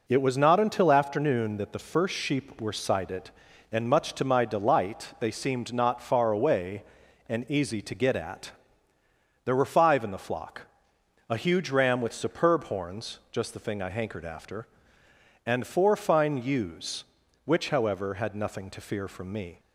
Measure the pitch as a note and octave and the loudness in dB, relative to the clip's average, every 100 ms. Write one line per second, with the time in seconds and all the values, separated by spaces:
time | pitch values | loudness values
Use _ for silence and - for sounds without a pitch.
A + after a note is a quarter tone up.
0 | _ B2+ C3 B2+ D3 F#3 G#3+ - F3 C#3+ | _ 2 2 4 6 6 4 4 6 6
1 | D3 D#3 D3 A#2+ A2 G#2 G2+ G#2 - D#3 | 4 -2 0 2 0 -4 -6 -8 -2 0
2 | F#3 - - C3+ - - A2 - - G2 | 0 -4 -2 -4 -4 -6 -6 -4 0 0
3 | F2+ F#2 - - - - _ A2+ A#2 D3+ | 0 -8 -10 -20 -20 -20 _ -2 2 2
4 | - - C3+ B2+ A#2 G#2+ G#2 D3+ F#2+ A2+ | 2 -4 0 2 2 0 2 2 2 -8
5 | - - A2+ - C#3 B2+ A2 B2 A#2+ B2 | -16 -6 -6 -4 -4 -4 -4 0 0 -2
6 | - B2+ A#2 G#2 C#3+ A2+ F2+ G2+ - _ | 0 2 2 2 2 2 -2 -10 -14 _
7 | _ _ - A2+ C3 C#3+ C3 A2 - G2 | _ _ -6 -6 0 0 0 -4 -6 0
8 | B2+ G#2+ E2 F#2+ - - _ _ _ _ | 0 0 -6 -12 -16 -18 _ _ _ _
9 | _ _ _ _ - C3 C3+ E3+ E3 C#3 | _ _ _ _ -2 0 4 6 6 4
10 | A2 F#2+ - E2+ - - - _ _ _ | 0 -8 -6 -8 -8 -16 -20 _ _ _
11 | _ _ - A2+ F3 F3+ C#3 C3+ C3 B2+ | _ _ -6 -2 2 0 2 2 4 2
12 | A#2 - A#2+ - E3+ E3 - G2+ E2+ G2+ | -2 -4 -8 2 2 2 0 -6 -6 -10
13 | - - _ - A2 G2+ - G#2 F#2 G2+ | -12 -14 _ -6 -6 -8 -8 -6 -4 -4
14 | A2 F2+ E2 D#2 - G2 - _ _ _ | -6 -8 -10 -12 -12 -12 -14 _ _ _
15 | _ _ _ _ - B2 A2+ - G3+ G#3 | _ _ _ _ -2 -2 0 2 4 2
16 | - D#3+ D3+ C#3 A#2+ C#3 F#2 D#2+ - - | 4 4 4 0 -2 -2 -2 -8 -12 -12
17 | - _ _ _ - E3+ - C#3+ A2 F#2 | -14 _ _ _ 0 0 2 0 0 -2
18 | G2 G2 A2 G2+ G#2 - G2 - - G#2+ | -4 -4 -6 -4 -6 -6 -12 -16 -8 -8
19 | G2 - F#2 G#2+ F2 E2+ _ | -8 -10 -8 -8 -8 -14 _